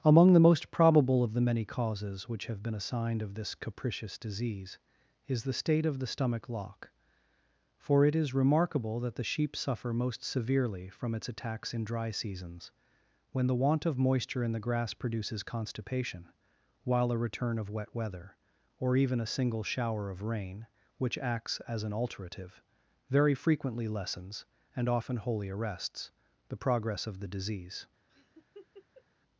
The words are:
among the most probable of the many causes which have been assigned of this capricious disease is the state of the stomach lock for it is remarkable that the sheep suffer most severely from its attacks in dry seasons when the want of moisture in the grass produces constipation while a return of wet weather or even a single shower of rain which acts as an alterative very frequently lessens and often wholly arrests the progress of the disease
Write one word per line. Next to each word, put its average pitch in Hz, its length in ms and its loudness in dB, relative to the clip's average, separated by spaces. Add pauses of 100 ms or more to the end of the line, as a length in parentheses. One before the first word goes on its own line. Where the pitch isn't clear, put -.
among 165 300 10
the 170 60 12
most 165 320 6
probable 143 520 6
of 110 100 -2
the 120 80 0
many 117 220 2
causes 104 640 -4
which 113 200 -6
have 104 160 -6
been 113 100 -4
assigned 117 480 -2
of 101 140 -6
this 107 180 -6
capricious - 640 -6
disease 104 640 -6 (480)
is 120 160 -2
the 131 100 -2
state 156 320 0
of 143 140 -2
the 131 80 -4
stomach 120 420 -2
lock 101 400 -8 (880)
for 143 260 4
it 147 120 4
is 151 180 0
remarkable 135 680 2
that 120 160 -4
the 127 80 -4
sheep 151 320 -2
suffer 123 380 -4
most 123 300 -2
severely 117 680 0
from 113 240 -6
its 110 160 -4
attacks 113 420 -8
in 117 120 -2
dry 113 260 -2
seasons 90 640 -8 (600)
when 131 140 0
the 127 80 2
want 139 320 0
of 151 140 0
moisture 131 440 0
in 117 100 0
the 113 60 -2
grass 117 360 -2
produces 113 480 -4
constipation 113 840 -6 (540)
while 123 280 2
a 120 60 0
return 117 420 -2
of 104 100 -6
wet 104 240 -6
weather 98 420 -6 (440)
or 127 180 2
even 127 220 4
a 113 80 0
single 117 340 0
shower 110 480 -2
of 95 140 -6
rain 104 420 -4 (320)
which 127 220 -2
acts 120 480 -4
as 113 160 -4
an 107 80 -2
alterative 101 680 -6 (480)
very 143 240 4
frequently 123 540 0
lessens 98 580 -6 (280)
and 123 140 0
often 120 300 0
wholly 104 320 -2
arrests 98 600 -6 (380)
the - 80 -6
progress 113 500 0
of 95 140 -8
the 98 80 -6
disease 95 580 -6 (1500)